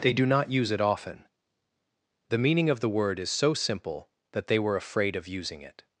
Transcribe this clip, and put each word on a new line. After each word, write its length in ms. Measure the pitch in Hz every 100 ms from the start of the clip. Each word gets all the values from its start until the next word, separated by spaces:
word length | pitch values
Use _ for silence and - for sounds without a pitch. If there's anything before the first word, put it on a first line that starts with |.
They 120 | 131
do 120 | 120
not 260 | 131 139 139
use 200 | 131 110
it 100 | 104
often. 440 | 104 101 - - _ _ _ _ _ _ _ _ _ _ _
The 100 | 117
meaning 320 | 131 165 160
of 80 | 127
the 100 | 113
word 300 | 107 104 92
is 100 | 90
so 240 | - 143
simple 560 | 156 - 98 92 73 - _ _
that 160 | 107 -
they 100 | 110
were 180 | 107
afraid 400 | 98 - 113 101
of 120 | 92 85
using 340 | 92 82 78
it. 220 | 69 - _ _